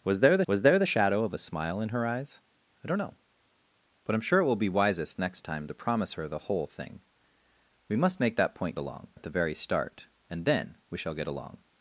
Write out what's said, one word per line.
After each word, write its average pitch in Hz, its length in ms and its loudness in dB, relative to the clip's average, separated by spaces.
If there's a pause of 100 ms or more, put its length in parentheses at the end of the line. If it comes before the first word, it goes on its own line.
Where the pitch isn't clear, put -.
Was 98 160 2
there 143 160 8
the 190 100 2
was 98 160 0
there 143 160 8
the 196 100 2
shadow 104 380 4
of 92 100 -2
a - 40 -4
smile 82 420 -4
in 110 100 -4
her 120 160 -2
eyes? 123 340 -6 (440)
I 127 40 -12
don't 185 100 -2
know. 196 160 -6 (920)
But 110 120 -2
I'm 110 60 0
sure 185 180 2
it 180 60 2
will 123 100 2
be 101 140 0
wisest 95 500 2
next 90 220 -2
time 76 260 -8
to 71 60 -10
promise 113 400 -2
her 80 140 -6
the 76 120 -6
whole 85 260 -2
thing. - 360 -14 (880)
We 107 80 0
must 180 240 2
make 117 180 2
that 95 180 2
point 85 220 -4
along 69 360 -8
at - 100 -20
the 82 60 -8
very 82 240 0
start, - 540 -4 (220)
and 85 140 -6
then - 320 0 (140)
we 85 80 -8
shall 80 160 -6
get 76 140 -4
along. 69 320 -10 (200)